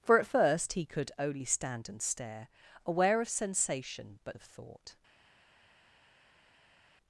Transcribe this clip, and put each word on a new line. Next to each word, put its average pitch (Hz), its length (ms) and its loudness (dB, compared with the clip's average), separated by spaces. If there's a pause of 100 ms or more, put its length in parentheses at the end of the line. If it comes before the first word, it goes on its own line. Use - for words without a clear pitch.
For 226 180 8
at 208 80 0
first 170 460 4
he 170 120 -2
could 143 320 -6
only 143 280 -4
stand 123 440 -4
and 104 120 -12
stare, 110 460 -6 (380)
aware 185 360 4
of 233 80 -4
sensation 143 960 -4
but - 140 -10
of - 60 -16
thought. - 560 -18 (2250)